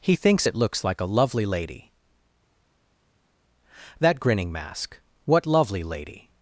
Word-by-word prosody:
"He 185 -2 +3
thinks 200 +2 +4
it - - +1
looks 115 -4 -1
like 95 0 -2
a - - -1
lovely 120 +3 +1
lady." 85 -5 -6 2.1
"That 165 -3 +3
grinning 100 -9 0
mask? 75 -2 -9 0.2
What 165 +2 +3
lovely 145 - +2
lady?" 80 -2 -11
110 Hz, 130 wpm, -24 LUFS, -, 2.1 s, thinks